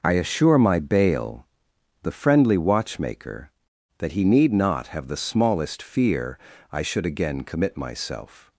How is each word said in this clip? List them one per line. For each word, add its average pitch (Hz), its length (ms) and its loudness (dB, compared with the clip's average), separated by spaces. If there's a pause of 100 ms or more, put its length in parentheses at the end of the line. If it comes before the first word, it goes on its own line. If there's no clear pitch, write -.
I 87 100 0
assure 151 440 2
my 98 220 4
bail, 71 640 0 (580)
the 87 80 -4
friendly 139 460 4
watchmaker, 71 920 -4 (460)
that 78 160 -6
he 98 100 -2
need 127 300 4
not 98 340 0
have 71 200 -10
the 73 100 -6
smallest 107 640 -2
fear 69 560 -2 (340)
I 76 100 -6
should 85 240 -4
again 73 360 -4
commit 85 340 -4
myself. 60 720 -12 (120)